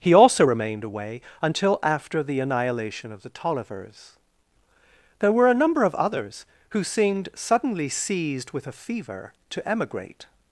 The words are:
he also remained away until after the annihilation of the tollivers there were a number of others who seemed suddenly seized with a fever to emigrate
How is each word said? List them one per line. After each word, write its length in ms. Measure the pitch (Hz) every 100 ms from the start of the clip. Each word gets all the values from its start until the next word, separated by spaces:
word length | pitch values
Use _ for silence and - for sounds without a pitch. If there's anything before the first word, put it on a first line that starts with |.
he 140 | 185
also 300 | 175 247 -
remained 420 | 147 117 110 107
away 360 | 110 104 104 120 - -
until 380 | 160 160 196 202
after 400 | 151 151 - 160
the 160 | 143 135
annihilation 720 | 135 123 123 120 110 - 117
of 120 | 104
the 80 | 127
tollivers 840 | - 170 143 107 98 98 104 - _ _ _ _ _ _ _ _ _ _ _
there 140 | 202
were 160 | 226 247
a 60 |
number 280 | 240 320 320
of 140 | 202 -
others 500 | 190 175 101 - - _ _
who 140 | 214
seemed 460 | 170 - 202 196 180
suddenly 540 | - - 233 269 190 143
seized 640 | - - 190 156 135 -
with 160 | 143 131
a 40 |
fever 600 | - - 233 135 95 107 _ _
to 180 | - -
emigrate 580 | 220 143 107 92 - - _ _